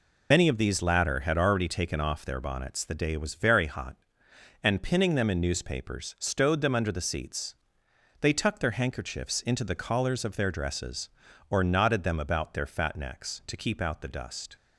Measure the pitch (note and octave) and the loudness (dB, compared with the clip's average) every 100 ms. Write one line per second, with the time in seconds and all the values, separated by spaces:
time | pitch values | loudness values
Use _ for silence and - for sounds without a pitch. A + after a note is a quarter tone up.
0 | _ _ _ D3+ E3+ A2 G#2+ F#2 F2 F2 | _ _ _ 6 6 4 2 2 2 4
1 | E2 C2+ D#2 D#2+ F#2+ G2 F2 - E2+ D#2+ | 4 0 0 4 4 4 0 -2 -2 0
2 | D2+ D2+ - C2 C#2 C2 C2+ - - D#2 | -2 -2 -6 -6 -6 -6 -6 -8 -8 -4
3 | D#2+ D#2 D2+ - A2 A2+ D#2 D2 C2 - | -2 -2 -4 0 4 4 2 -6 -10 -14
4 | _ _ _ - - _ A2 G2 - F3 | _ _ _ -20 -20 _ 0 0 2 2
5 | F#3+ C#3+ A2+ F2+ F2 E2+ - C2 - C2 | 4 4 2 2 2 0 -4 -8 -8 -10
6 | - - - - C#3 D#3 C#3+ A#2+ G#2+ F2+ | -10 -8 -6 2 2 4 2 0 0 -2
7 | - C#2+ B1 - - _ _ _ _ _ | -4 -6 -8 -10 -10 _ _ _ _ _
8 | _ _ D3 D3 G#3 - C3 A2 B2+ - | _ _ 2 2 0 0 -2 0 -2 -2
9 | F#2+ - B1+ - - A#2+ G2+ F2 - A#2+ | -8 -8 -6 -4 -2 -2 -2 -6 -2 0
10 | B2+ B2+ A2+ F#2+ G2 E2 C#2 - A#1+ - | 0 -2 -4 -2 -2 -2 -4 -6 -8 -8
11 | - _ - - _ G2 F#2 F2+ A2 A2+ | -12 _ -20 -20 _ 2 4 4 4 2
12 | E2+ E2 C#2+ E2 D#2 - C#2+ - D#2+ E2 | 0 -2 0 0 0 -4 -4 -2 -4 -4
13 | C2+ - - - - - A#2+ G#2 E2+ D#2 | -10 -10 -12 -12 -12 -6 -6 -2 -4 -4
14 | C#2 C2 A#1+ - - - _ | -8 -10 -10 -12 -14 -18 _